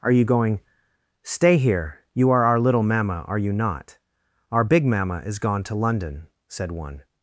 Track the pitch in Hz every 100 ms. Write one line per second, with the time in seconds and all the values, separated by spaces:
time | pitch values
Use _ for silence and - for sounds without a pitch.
0 | 123 123 117 120 113 104 _ _ _ _
1 | _ _ - - 175 175 127 90 80 -
2 | _ 120 127 127 117 117 123 120 110 113
3 | 101 85 - 104 101 101 110 73 - -
4 | _ _ _ _ _ 117 113 170 139 104
5 | 95 87 95 104 110 101 98 107 113 113
6 | 82 71 82 _ _ - 90 82 73 71
7 | _ _